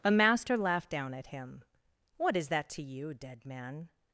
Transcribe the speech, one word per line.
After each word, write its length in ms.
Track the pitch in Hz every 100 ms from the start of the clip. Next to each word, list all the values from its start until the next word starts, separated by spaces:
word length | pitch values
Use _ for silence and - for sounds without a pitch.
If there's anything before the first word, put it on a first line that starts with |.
A 60 | 202
Master 480 | 208 214 233 - 247
laughed 320 | 190 175 -
down 240 | 151 135
at 140 | 131 -
him. 360 | 139 127 131 - _ _ _ _ _
'What 180 | 339
is 140 | 185 143
that 220 | 160 -
to 120 | -
you, 300 | 139 131 151
dead 320 | 135 131 123
man? 460 | 139 131 123 147 165 _ _